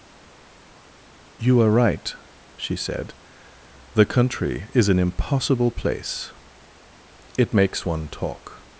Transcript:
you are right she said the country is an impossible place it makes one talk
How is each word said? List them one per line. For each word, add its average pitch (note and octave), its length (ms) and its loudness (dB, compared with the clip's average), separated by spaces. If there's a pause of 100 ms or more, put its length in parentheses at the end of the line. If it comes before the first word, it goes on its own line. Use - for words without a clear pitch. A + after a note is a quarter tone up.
(1400)
you B2 260 4
are A2 80 6
right G#2+ 440 0 (420)
she - 200 -6
said - 380 -8 (800)
the G#2+ 100 6
country G2 680 -2
is G#2+ 140 4
an F#2 100 4
impossible A#2+ 720 0
place - 640 -6 (1080)
it A#2+ 160 0
makes G2 320 0
one D#2+ 240 -4
talk - 560 -10 (160)